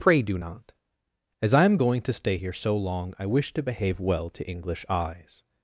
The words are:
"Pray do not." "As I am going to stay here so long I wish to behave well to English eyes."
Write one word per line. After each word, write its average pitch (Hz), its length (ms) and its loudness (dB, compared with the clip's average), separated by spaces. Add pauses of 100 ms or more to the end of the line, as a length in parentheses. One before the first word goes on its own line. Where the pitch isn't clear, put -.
"Pray 160 220 6
do 98 160 -2
not." 85 380 -10 (680)
"As 107 100 2
I 147 120 6
am 202 120 6
going 123 280 2
to - 100 -2
stay 98 240 -2
here 92 180 -6
so 107 240 -2
long 90 400 -4
I 98 100 -6
wish 127 260 0
to 151 100 -4
behave 101 380 -2
well 85 300 0
to - 140 -10
English 87 440 -6
eyes." 85 560 -4 (200)